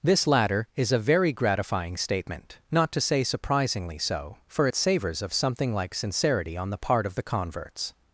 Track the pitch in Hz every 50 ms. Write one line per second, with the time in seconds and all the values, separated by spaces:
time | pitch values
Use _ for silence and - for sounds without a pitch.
0 | - 151 196 190 - 151 143 123 107 101 98 104 113 _ _ - 131 104 131 117
1 | 104 120 156 185 185 165 123 - 120 104 98 98 98 - - 92 87 85 90 -
2 | - - 101 95 87 - - - - _ - - _ _ 156 165 165 156 - 147
3 | - - 151 139 127 - - 117 - - 143 139 135 120 - 101 90 87 - -
4 | - - 92 76 71 73 104 - _ _ - - 147 131 - - - 190 196 165
5 | 101 87 80 - 104 92 - - - 131 123 - 143 123 110 101 92 90 - -
6 | - 104 - - - 156 135 - - 82 82 87 92 98 104 - - - 127 117
7 | 101 98 92 - - - - 101 92 85 - - - - _ - - - _ _
8 | _ _